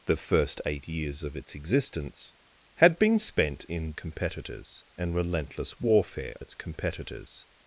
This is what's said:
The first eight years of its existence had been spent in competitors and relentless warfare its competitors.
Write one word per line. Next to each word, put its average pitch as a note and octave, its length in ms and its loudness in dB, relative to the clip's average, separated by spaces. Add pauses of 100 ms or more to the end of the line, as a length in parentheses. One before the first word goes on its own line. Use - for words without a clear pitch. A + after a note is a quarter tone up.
The E2 100 4
first - 500 2
eight D2 220 -2
years D2+ 360 -2
of D2 120 -4
its C#2 200 -8
existence D2+ 800 0 (400)
had E3+ 240 6
been A3 200 6
spent - 480 2
in D#2+ 260 -2
competitors - 920 -8 (120)
and E2+ 180 -2
relentless E2+ 680 -2
warfare F#2+ 580 2
its - 140 -12
competitors. - 920 -8 (200)